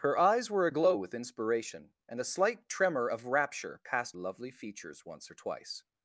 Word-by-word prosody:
Her 140 - +2
eyes 225 +3 +5
were 195 -4 +3
aglow 165 +3 +4
with 90 -2 -8
inspiration, 115 -2 -4 0.2
and 115 - -10
a - - -1
slight 210 - 0
tremor 185 -10 +2
of 115 +2 -4
rapture 140 +3 -1
passed 120 -7 -3
lovely 95 +8 -8
features 105 -5 -14
once - - -14
or - - -18
twice. - - -9
125 Hz, 180 wpm, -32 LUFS, 115-185 Hz, 0.2 s, eyes